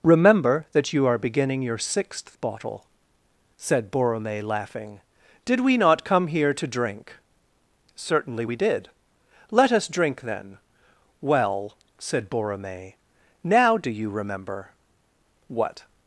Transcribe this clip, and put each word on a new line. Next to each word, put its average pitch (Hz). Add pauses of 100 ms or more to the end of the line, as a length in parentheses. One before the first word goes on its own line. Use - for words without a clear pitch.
"Remember 165
that 147
you 139
are 120
beginning 131
your 117
sixth - (100)
bottle," 107 (720)
said 117
Borromée 110
laughing. 107 (440)
"Did 247
we 254
not 165
come 180
here 151
to 151
drink?" 117 (800)
"Certainly 127
we 117
did." 120 (600)
"Let 240
us 214
drink 156
then." 98 (600)
"Well," 104 (220)
said 117
Borromée, 98 (480)
"now 226
do 160
you 107
remember?" 98 (800)
"What?" 113 (240)